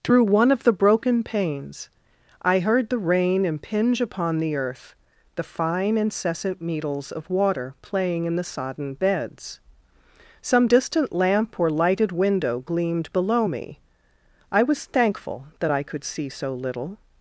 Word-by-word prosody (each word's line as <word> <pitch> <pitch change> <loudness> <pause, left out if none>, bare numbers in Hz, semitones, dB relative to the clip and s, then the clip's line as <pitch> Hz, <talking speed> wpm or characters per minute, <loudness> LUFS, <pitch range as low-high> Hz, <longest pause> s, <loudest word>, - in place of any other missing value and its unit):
Through 245 0 +6
one 220 +4 +5
of 275 - +2
the 235 - +6
broken 225 +5 +4
panes 160 - -4 0.5
I 185 +1 +4
heard 220 +5 +2
the 250 - 0
rain 180 0 +2
impinge 215 +9 0
upon 170 -8 -2
the 160 -1 -1
earth, 130 -2 -6 0.4
the - - -3
fine 180 +6 -1
incessant 190 -4 -2
needles 155 -4 -5
of 160 +2 -9
water 185 -9 0
playing 180 -4 -2
in 170 0 -1
the 175 - -1
sodden 135 -3 -7
beds. 190 +7 -2 0.8
Some 245 -1 +4
distant 255 +4 +3
lamp 195 +4 +1
or 165 -2 +3
lighted 180 +5 +2
window 185 -9 +1
gleamed 170 +2 -3
below 220 +5 +2
me. 195 - -5 0.7
I 205 +2 +5
was 290 +4 0
thankful 210 - -1
that 160 -3 0
I 140 -1 +1
could 145 0 -9
see 150 -3 -5
so 135 0 -6
little. 130 - -6
185 Hz, 150 wpm, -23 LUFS, 160-215 Hz, 0.8 s, Through